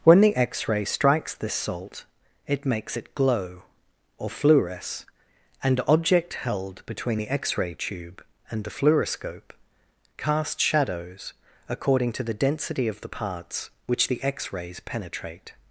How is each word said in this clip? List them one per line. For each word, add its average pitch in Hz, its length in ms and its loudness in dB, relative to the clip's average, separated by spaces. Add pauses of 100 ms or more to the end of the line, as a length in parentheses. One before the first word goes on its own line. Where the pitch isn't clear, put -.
When 175 180 10
the 208 140 6
X - 320 0
ray 107 160 0
strikes - 520 0
this - 180 -6
salt - 520 -8 (420)
it 143 180 -2
makes 117 320 -2
it - 200 -8
glow, 98 480 0 (540)
or 107 120 -6
fluoresce, 107 720 2 (580)
and 131 280 2
object 165 460 4
held 95 500 -4
between 110 340 -4
the 107 100 -4
X - 300 -2
ray 87 160 -2
tube 87 480 -10 (280)
and 110 140 -4
the 101 60 -6
fluoroscope 107 840 0 (640)
cast 151 440 -2
shadows 95 760 -2 (340)
according 123 440 0
to - 100 -6
the 113 100 -2
density 135 540 -2
of 107 140 -4
the - 80 -12
parts - 640 -8 (160)
which - 220 0
the 123 140 -2
X - 300 -4
rays 90 280 -8
penetrate. - 720 -8 (160)